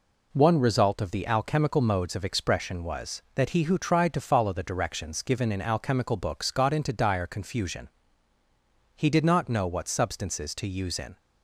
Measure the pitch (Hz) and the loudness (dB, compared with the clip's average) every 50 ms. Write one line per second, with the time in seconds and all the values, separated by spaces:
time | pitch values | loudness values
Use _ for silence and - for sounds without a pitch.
0 | _ _ _ _ _ _ - 143 139 165 175 151 123 120 101 120 104 98 101 - | _ _ _ _ _ _ 4 6 6 6 6 6 4 4 6 6 4 4 4 0
1 | 110 90 - 98 90 - 117 110 - - - 151 151 147 - 156 123 110 101 92 | -4 -4 -4 -6 -2 0 0 -2 0 0 0 0 0 2 2 2 2 2 2 2
2 | 90 87 - 101 98 98 - - - - 107 - - - 98 87 85 82 76 65 | 0 -2 -6 -6 -6 -4 -4 -2 0 2 0 0 0 -6 -8 -6 -6 -6 -6 -8
3 | 58 - - - _ _ _ - 131 - - 175 156 156 190 170 - - 175 170 | -8 -10 -12 -12 _ _ _ -2 -2 2 2 0 2 2 0 0 2 2 2 4
4 | 175 170 - 139 - - 147 123 113 101 90 92 90 - 92 90 87 82 - - | 2 2 0 -4 0 2 4 4 4 2 -2 -4 -6 -4 -2 -2 -2 -4 -4 -8
5 | 80 78 80 - - - 131 117 127 113 101 95 87 113 113 107 - - 135 127 | -10 -8 -8 -8 -2 -2 0 0 0 -2 -2 -2 -2 -2 -2 -2 0 0 0 0
6 | 123 - 123 92 - 82 73 _ - - - - 131 139 151 156 139 - 117 - | 0 -2 -4 -2 -2 -6 -4 _ -6 -4 0 0 2 2 2 0 -2 -4 -2 0
7 | 120 104 95 90 87 - - 107 92 - - 120 98 80 - - - - _ _ | 2 2 2 0 -2 -6 -6 -10 -10 -6 -4 -4 -4 -4 -6 -10 -12 -16 _ _
8 | _ _ _ _ _ _ _ _ _ _ _ _ _ _ _ _ _ _ _ - | _ _ _ _ _ _ _ _ _ _ _ _ _ _ _ _ _ _ _ 0
9 | - 151 143 160 151 165 175 180 127 - 120 107 92 90 87 85 78 - - - | 0 2 4 4 4 4 4 4 2 0 0 0 0 0 -2 -4 -4 -4 0 0
10 | 123 107 - - 104 90 - - 76 73 - - - 101 92 95 95 90 - - | 0 0 -2 -6 -6 -6 -4 -6 -6 -8 -6 -6 -6 -6 -4 -4 -4 -4 -4 -6
11 | 65 58 - _ _ _ _ _ | -8 -10 -14 _ _ _ _ _